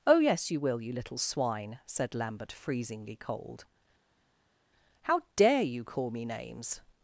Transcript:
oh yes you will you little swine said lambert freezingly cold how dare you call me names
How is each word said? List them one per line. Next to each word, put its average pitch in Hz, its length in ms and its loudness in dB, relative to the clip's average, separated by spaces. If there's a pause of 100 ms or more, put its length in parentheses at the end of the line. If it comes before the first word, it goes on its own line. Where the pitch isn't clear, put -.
oh 302 100 10
yes 294 320 4
you 165 100 0
will 127 220 2
you 113 120 -8
little - 260 -6
swine 113 680 -2
said - 300 -4
lambert 110 360 -6
freezingly 113 680 -6
cold - 460 -10 (1400)
how 339 180 2 (140)
dare 247 260 6
you 120 220 -4
call 127 260 -4
me 117 140 -4
names 117 560 -8 (220)